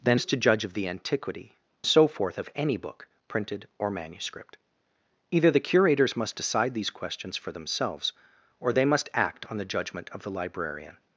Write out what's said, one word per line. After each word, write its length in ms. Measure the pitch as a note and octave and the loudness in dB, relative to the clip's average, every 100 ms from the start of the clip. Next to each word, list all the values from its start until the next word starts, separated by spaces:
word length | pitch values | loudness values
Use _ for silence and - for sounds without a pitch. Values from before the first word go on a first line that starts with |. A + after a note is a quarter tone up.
Then, 160 | B2 | 4
is 100 | B2 - | 2 2
to 100 | C3 | 2
judge 280 | A#2 A2 | 4 4
of 100 | G2+ | 0
the 140 | G#2 F#2+ | -4 -4
antiquity, 680 | F2+ - C#3+ - - F2+ _ _ _ | -6 -4 -4 -4 -10 -14 _ _ _
so 220 | - D#3+ D3+ | 4 6 6
forth 320 | - F#2 - | 4 -4 -4
of 100 | - | -8
any 220 | - D3+ G#2+ | -2 -2 -2
book, 300 | D#2+ - - _ _ | -6 -14 -20 _ _
printed 380 | A2+ G2+ G2+ - _ | -6 -4 -10 -12 _
or 120 | G#2 | -4
manuscript? 640 | F#2+ D#2+ E2+ - - - - _ _ _ _ _ _ _ | -4 -10 -10 -12 -12 -18 -20 _ _ _ _ _ _ _
Either 200 | E3+ E3 | 4 6
the 100 | C#3+ | 4
Curators 540 | - F#3 F#3+ C#3 B2+ | 4 4 6 4 2
must 220 | - G#2+ - | 2 -4 -4
decide 380 | - A2+ B2 | -2 0 0
these 160 | A#2 G2+ | -2 -6
questions 460 | - F2 - F#2+ - | -6 -8 -8 -10 -10
for 140 | - | -10
themselves, 600 | E2 D#2+ - A#2 D2+ - _ _ _ _ _ | -10 -8 -4 -4 -4 -8 _ _ _ _ _
or 100 | B2+ | 0
they 140 | A#2+ | 2
must 240 | C3+ D3 - | 4 2 0
act 320 | B2 F#2 - - | -2 -2 -4 -8
on 60 | A2 | -8
the 80 | |
judgment 440 | F#2+ G2 F#2 F2+ - | -4 -4 -4 -8 -12
of 100 | - | -12
the 80 | G#2 | -8
Librarian. 640 | F#2+ F2+ F#2 D#2+ D2 D2+ - _ | -6 -6 -6 -6 -8 -14 -20 _